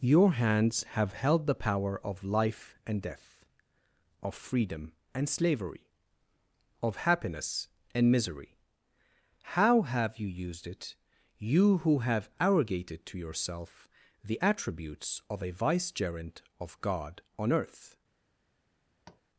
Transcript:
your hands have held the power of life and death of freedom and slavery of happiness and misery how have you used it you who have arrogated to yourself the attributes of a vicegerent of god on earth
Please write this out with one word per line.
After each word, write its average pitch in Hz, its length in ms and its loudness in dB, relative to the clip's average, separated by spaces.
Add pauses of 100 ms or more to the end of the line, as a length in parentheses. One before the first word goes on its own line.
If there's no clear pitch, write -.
your 165 280 6
hands 110 500 2 (120)
have 104 200 0
held 151 320 0
the 147 160 -2
power 98 420 0
of 98 200 -6
life 107 520 -2 (120)
and 104 160 -2
death - 420 -12 (800)
of 98 100 -4
freedom 90 600 -4 (200)
and 139 140 -2
slavery 135 640 -2 (920)
of 113 220 -4
happiness - 640 -2 (260)
and 120 160 6
misery 98 460 -2 (880)
how 226 400 4
have 120 360 0
you 104 100 -4
used 87 380 -8
it - 300 -12 (420)
you 180 420 4
who 151 180 4
have 117 320 0 (100)
arrogated 101 680 0
to 95 100 -10
yourself 85 720 -8 (340)
the 110 160 -4
attributes 82 880 -4
of 98 140 -6
a 92 80 -4
vicegerent 90 920 -4 (180)
of - 200 -12
god 82 400 -4 (160)
on 107 160 0
earth - 460 -6 (1400)